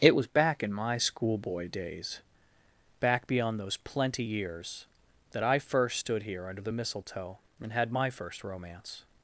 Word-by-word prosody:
It 155 +2 +12
was 135 - +4
back 150 +4 +5
in 105 - 0
my 115 +4 0
schoolboy 105 -7 +1
days, - - -6 0.8
back 125 0 +4
beyond 115 -4 +2
those 100 0 -2
plenty 130 -2 -1
years, 100 -7 -4 0.5
that - - -3
I 135 +2 +6
first 130 -4 +2
stood 110 -4 0
here 95 -4 -6
under 95 +2 -9
the 105 +2 -4
mistletoe 105 -4 -4 0.3
and 110 - -8
had 120 0 +1
my 130 0 +2
first 85 -8 -9
romance. 90 -3 -10
110 Hz, 160 wpm, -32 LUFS, 100-125 Hz, 0.8 s, It